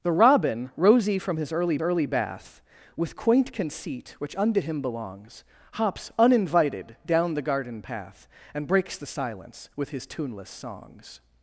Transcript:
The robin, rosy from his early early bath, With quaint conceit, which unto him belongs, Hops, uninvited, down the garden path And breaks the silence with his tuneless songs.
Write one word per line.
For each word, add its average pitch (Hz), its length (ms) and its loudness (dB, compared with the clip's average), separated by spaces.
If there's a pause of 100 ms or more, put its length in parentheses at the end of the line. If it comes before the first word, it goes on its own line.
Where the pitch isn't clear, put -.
The 175 80 0
robin, 160 640 4
rosy 202 440 6
from 175 180 -2
his 156 140 -4
early 170 280 0
early 170 260 0
bath, 104 560 -4 (360)
With 165 200 -4
quaint 247 360 2
conceit, 147 680 -8
which 147 180 -8
unto 202 240 2
him 147 220 -4
belongs, 110 600 -8 (300)
Hops, - 460 -4
uninvited, 165 760 4 (100)
down 165 280 2
the 147 80 -2
garden 127 380 -4
path 98 460 -12 (260)
And 151 140 -6
breaks 185 320 0
the 143 80 -12
silence 113 680 -8
with 143 140 -4
his 135 180 -8
tuneless 113 440 -8
songs. 104 680 -14 (220)